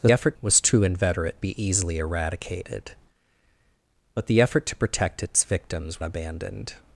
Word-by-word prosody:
The 115 - +5
effort 125 +6 +3
was 105 -3 +7
too 120 -5 +5
inveterate 90 -2 -1
be 100 +2 -6
easily 90 -4 0
eradicated, 80 +1 -6 1.2
but - - -5
the 115 +1 +5
effort 125 - +3
to - - -4
protect - - -2
its - - +4
victims 80 +1 -6
abandoned. 80 0 -9
90 Hz, 140 wpm, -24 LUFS, 80-105 Hz, 1.2 s, was